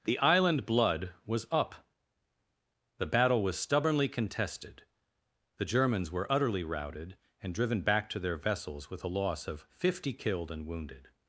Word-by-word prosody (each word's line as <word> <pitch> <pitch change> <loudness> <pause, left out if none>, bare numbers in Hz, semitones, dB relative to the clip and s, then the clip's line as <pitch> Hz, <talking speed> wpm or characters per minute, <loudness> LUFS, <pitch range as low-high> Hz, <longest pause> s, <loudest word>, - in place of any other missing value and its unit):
The - - +1
island 170 -3 +5
blood 105 -7 +2 0.2
was 115 0 -1
up. - - -1 1.1
The - - -2
battle 125 -2 +4
was 95 -2 0
stubbornly 145 - +2
contested. 115 -4 -4 0.8
The - - -2
Germans 115 -8 +2
were 90 +6 -3
utterly 120 -10 +2
routed 80 +3 -7 0.2
and 90 -3 -6
driven 115 -2 0
back 105 +2 +3
to - - -4
their 90 -3 -2
vessels 75 0 -4
with 95 -1 -10
a 90 0 -3
loss 100 -5 -2
of 75 0 -8
fifty 180 -7 -1
killed 90 -8 -3
and 80 -1 -8
wounded. 80 -5 -10
100 Hz, 155 wpm, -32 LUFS, 85-125 Hz, 1.1 s, island